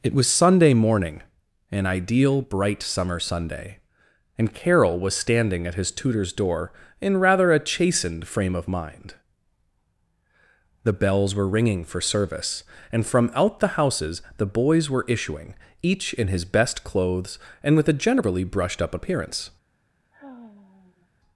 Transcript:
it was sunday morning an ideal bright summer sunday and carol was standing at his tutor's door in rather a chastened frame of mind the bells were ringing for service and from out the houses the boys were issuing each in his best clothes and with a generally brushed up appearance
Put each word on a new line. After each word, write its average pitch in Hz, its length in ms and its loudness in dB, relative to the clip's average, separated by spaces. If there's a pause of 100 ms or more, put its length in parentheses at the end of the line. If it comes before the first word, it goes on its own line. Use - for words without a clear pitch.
it - 120 0
was 131 120 4
sunday 170 460 6
morning 110 480 2 (500)
an 98 140 0
ideal 117 560 2
bright 101 420 -2
summer 90 380 -4
sunday 85 600 -8 (580)
and 110 160 0
carol 127 440 2
was 92 160 -2
standing 104 540 0
at 85 80 -8
his 95 160 -4
tutor's 107 400 -2
door 87 400 -2 (300)
in 196 160 0
rather 185 340 4
a 156 80 4
chastened 92 680 -2
frame 95 300 -2
of 85 140 -6
mind 85 460 -8 (1700)
the 110 80 2
bells 98 420 2
were 98 140 0
ringing 104 340 2
for 87 160 -8
service - 640 -4 (300)
and 113 120 0
from 120 280 2
out 196 260 0
the - 160 0
houses 82 460 -2 (160)
the 107 80 0
boys 143 440 2
were 127 200 -2
issuing 80 460 -6 (280)
each 190 300 -2
in 107 160 -2
his 90 160 -2
best - 400 0
clothes 92 520 -2 (240)
and 147 140 2
with 156 140 2
a 156 40 2
generally 139 520 0
brushed 90 360 -4
up 82 140 -4
appearance - 560 -6 (1800)